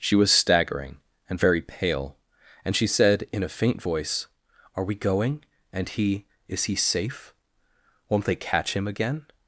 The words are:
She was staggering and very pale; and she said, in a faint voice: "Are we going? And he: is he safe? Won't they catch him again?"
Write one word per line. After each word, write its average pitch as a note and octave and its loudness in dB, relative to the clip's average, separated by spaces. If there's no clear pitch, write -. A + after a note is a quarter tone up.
She - 2
was G2+ 6
staggering C#2+ 2
and F#2 -6
very F2 4
pale; C#2 -4
and F#2+ -2
she A2 0
said, G#2 2
in G2 -2
a F2 -4
faint - -2
voice: D#2+ -4
"Are F#2+ -4
we G2 -4
going? G#2+ 0
And F#2 -4
he: G2+ 0
is - -4
he G2+ -2
safe? - -4
Won't G#2 2
they F#2+ 0
catch - -2
him G2 -2
again?" A2+ -4